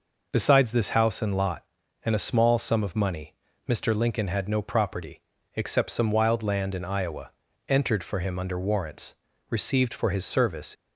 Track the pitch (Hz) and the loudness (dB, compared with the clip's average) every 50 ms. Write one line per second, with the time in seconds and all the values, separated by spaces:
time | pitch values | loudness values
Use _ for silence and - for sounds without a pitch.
0 | _ _ _ _ _ _ - 120 - - 139 135 131 113 113 120 104 - - 113 | _ _ _ _ _ _ -2 2 4 6 6 6 6 4 0 0 0 2 2 2
1 | 113 113 - - 113 104 98 95 98 95 85 - _ _ _ _ _ _ _ _ | 2 2 2 0 -2 0 0 0 0 -2 -2 -6 _ _ _ _ _ _ _ _
2 | _ 113 110 101 - - - 113 113 120 120 113 - - 117 107 104 95 - 110 | _ -2 0 0 0 2 2 4 4 4 2 2 0 0 0 0 0 -2 0 0
3 | 104 98 87 78 76 - _ _ _ _ _ _ _ - 120 - - 117 110 104 | 0 0 -2 -6 -10 -14 _ _ _ _ _ _ _ -2 -2 0 0 0 0 2
4 | 117 120 - - 101 92 95 101 92 104 107 107 104 - - 117 104 - - 92 | 0 0 0 -2 -2 -2 -2 -2 -2 -2 -2 -4 -4 0 0 0 0 0 -4 -8
5 | 82 73 - _ _ _ _ _ _ _ _ 110 107 - - - - - - - | -8 -10 -14 _ _ _ _ _ _ _ _ -6 -4 0 0 0 0 0 0 0
6 | 117 107 104 110 110 113 117 107 107 104 101 98 98 98 95 90 90 90 98 98 | 0 2 2 2 2 2 0 0 0 -2 -2 0 -2 -2 -4 -4 -4 -4 -2 -2
7 | 95 85 78 71 69 - _ _ _ _ _ _ _ - 139 139 135 - 117 98 | -2 -2 -4 -8 -12 -14 _ _ _ _ _ _ _ 0 0 0 2 2 -2 -2
8 | - - - 92 87 95 90 90 92 92 92 90 92 101 107 101 85 78 73 - | -2 -4 -4 -2 -2 -2 -2 -2 -4 -4 -4 -2 0 0 0 0 -2 -4 -4 -4
9 | - - - _ _ _ _ _ _ _ 120 110 - - - 131 127 123 - - | -6 -6 -6 _ _ _ _ _ _ _ -2 -2 0 0 2 2 0 0 -2 -2
10 | - 98 90 98 - - - 135 127 104 85 78 73 - - _ _ _ _ | -2 0 0 0 -2 0 2 2 0 0 -2 -6 -8 -8 -10 _ _ _ _